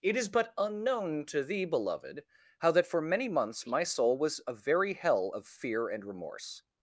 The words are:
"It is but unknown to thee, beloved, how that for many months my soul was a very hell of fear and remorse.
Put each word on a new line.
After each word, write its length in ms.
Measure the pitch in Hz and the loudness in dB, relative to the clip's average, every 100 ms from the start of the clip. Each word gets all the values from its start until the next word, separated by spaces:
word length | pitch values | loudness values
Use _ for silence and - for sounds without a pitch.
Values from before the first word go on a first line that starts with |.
"It 160 | 185 233 | 2 0
is 120 | 220 | 0
but 220 | - - - | 0 0 -2
unknown 680 | 208 208 226 247 185 151 147 | -2 0 0 0 -2 -4 -2
to 160 | 147 | -4
thee, 200 | 135 202 | -2 -4
beloved, 640 | 180 147 95 78 65 143 - _ _ _ | 0 0 0 -4 -8 -14 -16 _ _ _
how 140 | 165 | 4
that 160 | 165 175 | 4 4
for 140 | 170 | 0
many 280 | 156 196 254 | 0 0 2
months 380 | 156 110 113 120 | 0 0 -4 -2
my 160 | 131 | -2
soul 340 | 170 - 120 131 | 0 4 4 4
was 240 | 156 - - | 0 -2 -8
a 60 | |
very 420 | 113 135 170 196 | -6 0 2 2
hell 360 | - 170 107 95 | 0 2 2 2
of 120 | 101 | -4
fear 440 | - - 127 110 113 | -12 -8 -2 0 -2
and 160 | 107 | -4
remorse. 580 | 101 92 80 50 - - _ _ | -6 -10 -10 -10 -14 -14 _ _